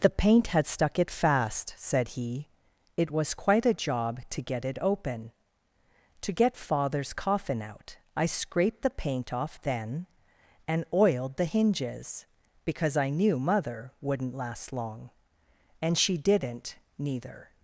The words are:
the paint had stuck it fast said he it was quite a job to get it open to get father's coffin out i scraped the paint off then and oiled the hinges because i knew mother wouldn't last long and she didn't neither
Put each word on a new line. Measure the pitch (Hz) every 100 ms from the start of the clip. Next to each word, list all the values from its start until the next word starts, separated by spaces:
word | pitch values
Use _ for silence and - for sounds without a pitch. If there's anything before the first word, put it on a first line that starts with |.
the | 196
paint | - 202 233 -
had | 165
stuck | 151 - 156 -
it | 175
fast | - 160 139 110 - - -
said | - 139 117 -
he | 120 123 147 _ _ _ _ -
it | 160
was | 151 156
quite | - - 214 247
a |
job | 202 - 120 117 123 -
to | -
get | 127 127
it | 131 131
open | 190 202 143 117 113 _ _ _ _ _ _ _ _ -
to | -
get | 180 240 -
father's | - 147 143 143 135
coffin | - - 202 - 120
out | 107 104 - - _ -
i | 165
scraped | - - 175 196 -
the | -
paint | - 151 131 -
off | 123 147 -
then | 147 120 110 147 180 _ _ _ _ _ -
and | 160 -
oiled | 180 202 127 131 139
the |
hinges | 170 220 220 202 123 117 - - - _ _ _
because | - 151 156 143
i | 135
knew | 151 208 135
mother | 139 202 143 113 127 _
wouldn't | 139 135 127 131
last | 120 117 -
long | 127 113 113 123 _ _ _ _ _ _ _
and | 165 170
she | - 175
didn't | 165 202 131 120 - - _ -
neither | 143 127 - - - _